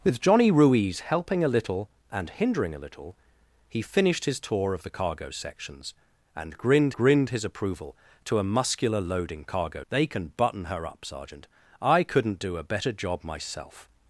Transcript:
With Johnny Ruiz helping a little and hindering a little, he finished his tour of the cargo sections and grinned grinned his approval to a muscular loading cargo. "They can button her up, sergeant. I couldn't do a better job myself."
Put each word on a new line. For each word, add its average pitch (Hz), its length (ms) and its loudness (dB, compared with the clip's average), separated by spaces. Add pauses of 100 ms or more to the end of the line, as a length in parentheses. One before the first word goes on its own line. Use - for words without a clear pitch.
With 165 160 2
Johnny 226 300 6
Ruiz 127 520 6
helping 175 420 -2
a 156 40 2
little 107 400 0 (240)
and 92 200 -6
hindering 165 420 -2
a 73 60 -12
little, 71 360 -14 (540)
he 113 140 -4
finished 185 420 2
his 135 140 -2
tour 98 340 -2
of 90 80 -6
the - 80 -12
cargo 78 400 -4
sections - 640 -12 (420)
and 78 220 -10
grinned 143 380 4
grinned 135 400 4
his 117 120 -4
approval 92 540 -6 (280)
to 113 120 0
a 101 60 2
muscular 110 580 0
loading 85 440 -6
cargo. 78 460 -6
"They 151 180 0
can - 220 -6
button 107 360 -2
her 82 220 -6
up, - 180 -14
sergeant. 71 440 -14 (340)
I 156 200 4
couldn't 113 360 0
do 92 180 -6
a 82 60 -6
better 107 300 -4
job 90 320 -6
myself." - 600 -12 (240)